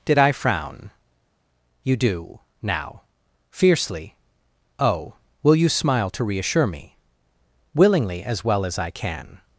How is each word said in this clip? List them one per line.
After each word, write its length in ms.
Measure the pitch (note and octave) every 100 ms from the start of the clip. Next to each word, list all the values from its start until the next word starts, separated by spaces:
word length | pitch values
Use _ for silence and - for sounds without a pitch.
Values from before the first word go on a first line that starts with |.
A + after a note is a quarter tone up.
"Did 120 | - C#3+
I 140 | C#3
frown?" 600 | C#3 B2+ F2 C3+ - - _ _ _ _ _ _ _ _ _
"You 140 | C3 B2
do." 440 | B2 F2 G1+ - _ _
"Now?" 400 | G#2 E2 - - _ _ _ _ _
"Fiercely." 680 | - F#3 E3+ - D#2+ D#2+ _ _ _ _ _ _ -
"Oh!" 380 | B2+ F2 D2+ - _ _
"Will 140 | C#3+ D#3+
you 120 | E3
smile 420 | - D3+ B2+ G2
to 140 | -
reassure 420 | A2+ G2 - - A3
me?" 320 | D2+ C2 _ _ _ _ _ _ _ _
"Willingly, 480 | - G3+ F#3 G#2 F2+
as 220 | - A2+
well 220 | A#2 G2+ F#2
as 120 | -
I 120 | E2+
can." 500 | - G2 D#2 - - _